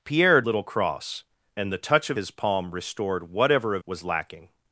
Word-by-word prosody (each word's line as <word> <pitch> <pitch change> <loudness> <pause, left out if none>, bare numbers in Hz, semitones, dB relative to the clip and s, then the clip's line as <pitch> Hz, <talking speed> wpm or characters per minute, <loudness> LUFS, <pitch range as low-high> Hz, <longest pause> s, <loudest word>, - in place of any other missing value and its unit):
Pierre 170 +1 +6
little 115 -3 -1
cross, - - -4 0.3
and 100 -1 -4
the 95 - -3
touch 155 +1 +2
of - - -2
his 100 -5 -5
palm 95 -4 -2
restored 90 0 -5
whatever 120 -1 +3
of 95 - -6
was 90 -2 -9
lacking. 90 - -5
100 Hz, 180 wpm, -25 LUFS, 90-125 Hz, 0.3 s, Pierre